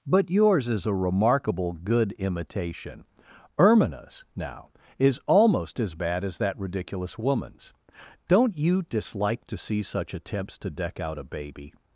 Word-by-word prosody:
But 190 -1 +3
yours 195 - +4
is 110 -5 -2
a 105 - +1
remarkable 95 -1 +1
good 100 +5 0
imitation. 90 -2 -6 0.5
Ermina's, 225 - +4
now, - - -9 0.3
is 135 0 +3
almost 210 - +4
as 105 -8 -2
bad 85 +2 -3
as 95 -3 -5
that 100 -3 -1
ridiculous 95 -1 -6
woman's. 135 +5 -3 0.5
Don't 205 +1 +4
you 175 +5 +2
dislike 110 -4 -3
to - - -7
see 105 -1 -3
such - - -5
attempts - - -7
to - - -6
deck - - -6
out 80 -1 -5
a - - -8
baby? 75 0 -11
105 Hz, 145 wpm, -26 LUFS, 90-150 Hz, 0.5 s, yours